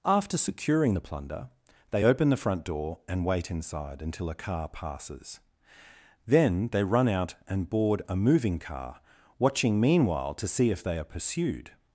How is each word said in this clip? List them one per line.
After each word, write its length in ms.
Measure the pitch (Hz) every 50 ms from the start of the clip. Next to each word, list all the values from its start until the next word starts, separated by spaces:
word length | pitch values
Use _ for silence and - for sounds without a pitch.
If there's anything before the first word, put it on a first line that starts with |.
| _
After 300 | 190 196 208 196 - 185
securing 600 | 165 - - - - - - 151 160 156 123 98
the 80 | 85
plunder 500 | - - - 73 71 69 76 - - 127 _ _ _ _ _ _ _ _
they 160 | - 104 104
open 240 | 117 135 - 160
the 80 | 143 135
front 300 | - - 110 95 85 78
door 320 | - 80 73 76 78 82 - _
and 160 | - 92 92 85
wait 260 | 90 92 90 85 -
inside 500 | 92 82 80 - - 76 73 71 69 69
until 260 | 76 82 - - 92
a 60 | 82 76
car 340 | - - 107 92 82 80
passes. 720 | 76 - - - 78 69 69 - - 73 67 - - - - _ _ _ _ _ _ - - - - - - - - _ _ _
Then 420 | 107 123 160 160 117 87 90 110 117
they 140 | - 101 101
run 240 | 92 107 120 127
out 280 | 120 98 92 90 85 - _ _
and 220 | - 95 98 87 -
board 320 | 110 110 110 107 104 - -
a 80 | - 110
moving 420 | 95 101 123 156 160 117 104 87
car, 420 | 78 - - 78 65 65 64 65 - _ _ _ _ _ _ _
watching 420 | _ 120 135 135 - - 117 104 104
meanwhile 540 | 110 135 170 180 139 95 82 69 67 71 71
to 140 | - -
see 220 | 92 - - 123 113
if 100 | 95 82
they 160 | - 92 85
are 60 | 80 76
pursued. 680 | - - 85 - - - 170 170 143 80 62 - - - _ _ _